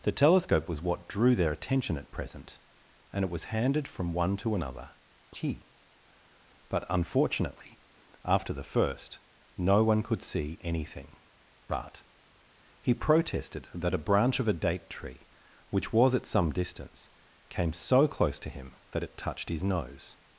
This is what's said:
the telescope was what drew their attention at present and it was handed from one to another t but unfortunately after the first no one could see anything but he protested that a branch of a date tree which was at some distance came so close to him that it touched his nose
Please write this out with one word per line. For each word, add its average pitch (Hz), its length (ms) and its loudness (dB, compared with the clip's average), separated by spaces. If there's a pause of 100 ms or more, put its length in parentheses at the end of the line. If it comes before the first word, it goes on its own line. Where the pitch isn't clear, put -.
the 104 80 2
telescope 139 560 4
was 78 140 -4
what 87 260 -2
drew 120 280 4
their 85 160 2
attention 127 460 0
at 69 140 -10
present - 480 -10 (540)
and 101 100 0
it 92 60 -2
was 85 160 -4
handed 131 420 0
from 85 260 -4
one 87 240 2
to 110 180 -2
another 65 360 -4 (400)
t 113 360 -6 (1000)
but 95 200 0
unfortunately - 880 0 (480)
after 95 280 0
the 69 100 -6
first - 560 0 (380)
no 98 260 6
one 107 180 4
could 104 200 -2
see 78 400 -4
anything 76 540 -4 (520)
but - 360 -6 (760)
he 123 140 2
protested 151 800 0
that 87 200 -2
a 90 40 0
branch 101 420 2
of 113 80 2
a 104 60 2
date 87 340 -2
tree - 400 -12 (420)
which - 220 -2
was 123 240 4
at - 100 -2
some 85 260 2
distance - 580 -6 (400)
came 85 240 -2
so 139 340 4
close 78 320 0
to - 100 -8
him 65 260 -12 (160)
that 82 120 -2
it - 140 -12
touched - 320 -6
his 85 140 -2
nose 71 520 -4 (220)